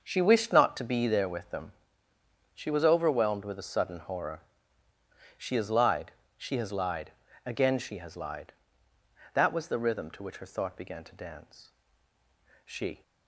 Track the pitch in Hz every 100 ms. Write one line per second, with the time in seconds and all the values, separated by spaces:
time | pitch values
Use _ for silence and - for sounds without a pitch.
0 | - 185 180 226 - 165 - - 123 120
1 | 117 107 95 85 - 78 82 - _ _
2 | _ _ _ _ _ - 160 151 156 165
3 | 165 127 107 104 101 98 - 107 90 85
4 | - 92 80 78 _ _ _ _ _ _
5 | _ _ - _ - 123 101 110 120 78
6 | 82 _ _ _ - 127 104 98 90 82
7 | 78 _ _ - 123 117 131 131 - 98
8 | 85 87 78 73 - _ _ _ _ _
9 | _ _ - 131 165 165 156 120 117 107
10 | 80 - 98 - 92 - 95 - 95 85
11 | 82 - 87 76 - - - _ _ _
12 | _ _ _ _ _ _ - - 104 -
13 | _ _